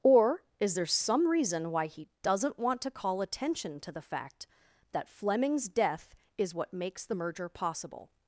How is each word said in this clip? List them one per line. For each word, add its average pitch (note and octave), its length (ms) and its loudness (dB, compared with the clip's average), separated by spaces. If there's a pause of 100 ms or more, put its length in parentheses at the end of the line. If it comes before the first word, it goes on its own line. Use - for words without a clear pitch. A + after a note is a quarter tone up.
Or C4 400 8 (160)
is G3+ 160 2
there F3+ 100 0
some C4+ 420 2
reason F3 440 0
why D#3+ 160 0
he D#3 220 -14 (140)
doesn't G3+ 360 0
want A#3+ 220 -2
to C4 100 -6
call F#3+ 300 -4
attention F#3+ 600 -4
to E3+ 100 -10
the D3+ 100 -10
fact - 460 -10 (440)
that - 180 -4
Fleming's A#3+ 600 -2
death E3 460 -2 (220)
is F#3 160 -2
what E3+ 200 -6
makes F3+ 320 -8
the - 100 -4
merger E3+ 360 -4
possible?" D#3 640 -8 (160)